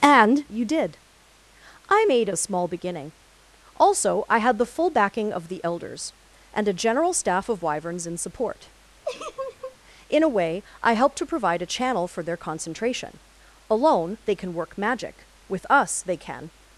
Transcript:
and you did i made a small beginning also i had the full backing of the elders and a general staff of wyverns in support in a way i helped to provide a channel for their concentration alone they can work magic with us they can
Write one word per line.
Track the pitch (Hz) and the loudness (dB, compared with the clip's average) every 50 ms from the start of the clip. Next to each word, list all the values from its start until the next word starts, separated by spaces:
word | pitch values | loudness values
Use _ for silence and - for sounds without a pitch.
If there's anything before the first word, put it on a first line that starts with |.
and | - 285 285 247 214 214 262 294 285 - | 8 8 8 8 8 6 4 2 0 -4
you | 202 226 240 | -6 -6 -2
did | 208 311 320 240 165 - - _ _ _ _ _ _ _ _ _ _ _ - - - - - - | 0 0 0 -2 -2 -6 -14 _ _ _ _ _ _ _ _ _ _ _ -20 -20 -20 -20 -20 -2
i | - 392 427 440 | 2 2 4 4
made | 415 269 240 226 202 | 4 4 4 2 0
a | 185 | -2
small | - - - 190 180 180 170 | -4 -4 -2 -2 -2 -2 -2
beginning | 185 175 - 180 180 160 139 156 - _ _ _ _ _ _ _ - _ - - _ | -4 -6 -6 -8 -8 -8 -12 -14 -16 _ _ _ _ _ _ _ -20 _ -20 -20 _
also | - 311 392 403 - - 196 175 202 - - | 4 6 6 6 4 0 0 0 0 0 2
i | 208 233 | 2 2
had | 214 254 247 | 4 2 2
the | 208 240 | 2 -2
full | - - - 330 359 | -2 0 0 0 2
backing | 311 233 202 202 - 226 208 214 | 2 2 0 2 0 -4 -4 -4
of | - 180 165 165 | -4 -6 -8 -8
the | 185 - - | -10 -6 -4
elders | 170 175 170 - - 120 143 - - - _ _ _ - - - - | -6 -4 -6 -10 -12 -12 -12 -14 -14 -14 _ _ _ -20 -20 -20 -8
and | - - 214 202 | -4 -2 0 0
a | |
general | 190 170 - 226 226 269 330 359 | -2 0 0 0 2 2 0 0
staff | 349 - - 202 180 190 190 - | 0 0 0 0 0 0 0 -2
of | 226 180 | -4 -2
wyverns | 170 156 151 151 151 170 175 180 165 | -2 -2 -2 -2 -4 -8 -8 -8 -8
in | 170 170 | -8 -8
support | 170 - 190 - - 247 202 - - - - - _ _ - _ - _ 587 494 - 640 605 - - 539 523 - - - 523 - - _ - - - - _ | -8 -8 -10 -6 -6 -6 -6 -6 -10 -18 -20 -20 _ _ -20 _ -12 _ -10 -10 -8 -12 -12 -8 -8 -10 -10 -10 -14 -16 -16 -16 -18 _ -20 -20 -20 -8 _
in | - 302 | 2 2
a | 320 320 | 2 2
way | 240 202 175 160 165 196 - - - - | 2 0 -2 -2 -4 -6 -10 -14 -18 -2
i | - 233 | 0 0
helped | 233 214 254 294 - - | 2 4 2 0 0 -2
to | 339 | -6
provide | - 330 302 208 175 170 170 | -6 -4 -2 0 -2 -2 -2
a | 175 170 | -4 -8
channel | - - 254 254 240 185 175 | -6 -4 -2 -2 -2 -2 -4
for | 175 - - | -4 -6 -8
their | 165 165 170 | -6 -6 -8
concentration | 170 - 170 156 160 - 165 160 - 220 247 247 - - - - - - - _ - - - - - - - | -8 -8 -10 -8 -8 -10 -10 -8 -4 -4 -4 -4 -4 -10 -12 -18 -20 -20 -20 _ -20 -20 -20 -20 -20 -2 -2
alone | 220 220 269 320 277 185 165 170 214 - - | 0 2 4 4 4 4 0 -2 -6 -6 -2
they | - 202 | -4 -4
can | - - 185 170 | -2 -4 -8 -6
work | 170 160 - - | -6 -8 -8 -6
magic | - 202 220 262 226 - - - - - - _ - - | -4 -2 -2 -2 -2 -6 -12 -14 -18 -20 -20 _ -20 -8
with | - 190 180 - - | -8 -8 -6 2 4
us | 254 285 220 - - - | 4 4 4 2 -4 -8
they | - 185 180 | -4 -4 -6
can | - - - 131 123 151 165 _ _ _ _ _ | -6 -6 -12 -12 -12 -12 -16 _ _ _ _ _